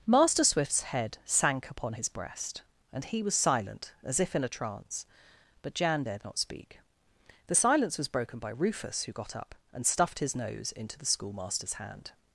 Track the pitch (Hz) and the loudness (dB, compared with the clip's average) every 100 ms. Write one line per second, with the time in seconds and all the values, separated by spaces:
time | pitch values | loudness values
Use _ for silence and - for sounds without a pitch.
0 | - 254 320 - 302 - - - - 131 | 8 8 8 6 4 4 2 0 0 -2
1 | 110 - - - 151 131 - - 120 120 | -2 -8 -2 2 4 2 -4 -8 -6 -4
2 | 113 - 87 - - - _ _ _ 135 | -6 -6 -10 -8 -10 -10 _ _ _ -10
3 | - 220 202 - 170 127 104 104 - - | -4 -2 0 2 4 2 0 -10 -14 -12
4 | - 135 180 160 127 - 113 101 - - | -4 0 2 2 -2 -4 -6 -8 -10 -12
5 | - - - - _ _ 143 - 170 151 | -12 -20 -20 -20 _ _ -8 0 2 2
6 | 120 101 107 - - - - - _ _ | 0 -6 -6 -4 -4 -6 -12 -20 _ _
7 | _ _ - - - - 233 302 202 - | _ _ -20 -20 2 4 6 6 4 -2
8 | 143 127 117 - 110 113 196 - - - | -2 -2 -4 -6 -8 0 0 0 -6 -6
9 | - 110 107 113 - - _ - 123 - | -6 -8 -8 -8 -10 -18 _ 0 0 4
10 | - - 143 123 107 107 107 - 110 - | 2 2 -4 -2 -6 -6 -8 -8 -10 -6
11 | - - 101 101 92 - - - 104 98 | -2 -2 -2 -6 -4 -4 -4 -8 -8 -10
12 | - _ _ | -16 _ _